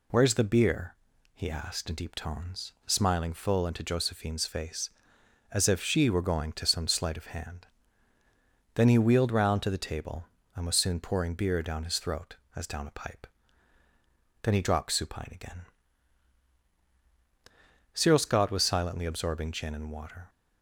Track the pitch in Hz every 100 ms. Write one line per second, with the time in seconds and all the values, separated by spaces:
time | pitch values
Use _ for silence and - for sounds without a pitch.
0 | _ 110 135 120 104 117 107 - 87 _
1 | _ _ _ - 80 78 - - - 82
2 | 85 - 80 76 87 92 - _ - -
3 | 98 87 82 82 - 95 87 82 87 85
4 | - - 80 80 - 85 78 - - _
5 | _ _ _ _ _ 104 - 92 - 156
6 | 139 90 90 80 78 - - - 78 -
7 | 85 80 - 82 82 87 - _ _ _
8 | _ _ _ _ _ _ _ - 120 120
9 | 110 123 127 113 104 101 104 95 - 78
10 | - 73 - _ _ - 85 - 95 87
11 | - 98 87 87 101 87 82 80 82 -
12 | - 78 - - _ - 85 73 71 -
13 | - - - _ _ _ _ _ _ _
14 | _ _ _ _ - 101 92 82 - -
15 | - - - 90 - 90 90 _ _ _
16 | _ _ _ _ _ _ _ _ _ _
17 | _ _ _ _ - _ _ _ _ -
18 | 165 151 - 110 101 95 - 92 87 85
19 | 85 80 85 80 80 80 80 76 76 76
20 | 76 - 87 _ _ _